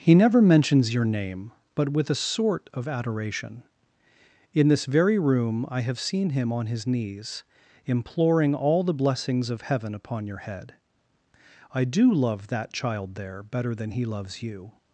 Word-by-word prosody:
He 165 -1 +9
never 235 +6 +8
mentions 145 - +6
your 120 -1 +1
name 100 -1 -4 0.2
but 145 -1 0
with 150 +1 -1
a 150 - +1
sort 215 - -1
of 125 -2 -7
adoration. 115 -4 -6 0.9
In 150 -1 +4
this 150 -2 +4
very 170 +10 +3
room 125 -7 +1
I 125 -1 -3
have 125 0 -4
seen 195 -2 -1
him 130 -4 -1
on 120 0 -3
his 115 0 -6
knees, 110 -4 -5 0.4
imploring 150 +4 +1
all 150 +5 +2
the 180 -2 -1
blessings 130 -2 -1
of 115 -2 -6
heaven 115 -6 -4
upon 105 +2 -8
your 100 -1 -9
head. 90 - -12 1.0
I 130 - +1
do 215 - +4
love 115 - -1
that 110 +2 -6
child 105 -6 -5
there 95 0 -11
better 120 +2 -4
than 110 -1 -7
he 125 +2 -4
loves 100 -3 -8
you." 105 -3 -11
125 Hz, 170 wpm, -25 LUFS, 110-150 Hz, 1.0 s, He